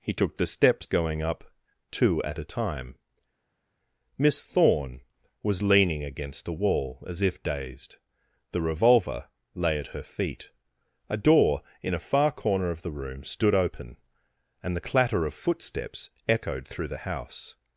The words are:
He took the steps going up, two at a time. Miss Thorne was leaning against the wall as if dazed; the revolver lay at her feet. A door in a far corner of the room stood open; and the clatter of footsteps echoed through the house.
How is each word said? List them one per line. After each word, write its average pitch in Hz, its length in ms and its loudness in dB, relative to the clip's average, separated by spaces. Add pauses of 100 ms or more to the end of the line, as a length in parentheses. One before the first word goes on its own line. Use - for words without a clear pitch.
He 104 120 -4
took 92 240 0
the 87 100 0
steps - 400 2
going 80 340 0
up, 80 220 -4 (480)
two 92 320 2
at 76 160 -4
a 78 40 -6
time. 73 520 -6 (1200)
Miss 147 240 2
Thorne 73 600 2 (420)
was 104 200 0
leaning 95 420 4
against 71 420 -8
the 85 80 -4
wall 80 520 -2
as 90 160 -4
if 95 220 0
dazed; 69 540 -6 (540)
the 87 100 -2
revolver 80 680 2 (260)
lay 82 240 0
at 73 100 -6
her - 140 -8
feet. - 480 -6 (600)
A 113 80 -2
door 104 440 4 (200)
in 92 120 -2
a 82 60 -2
far 143 320 2
corner 95 380 0
of 82 120 -6
the 85 100 -6
room 69 320 -8
stood 107 300 2
open; 85 440 -2 (640)
and 90 120 -2
the 87 40 -2
clatter 123 460 0
of 73 80 -4
footsteps - 760 -4 (180)
echoed 69 380 -2
through 80 220 -6
the 71 100 -8
house. - 580 -8 (200)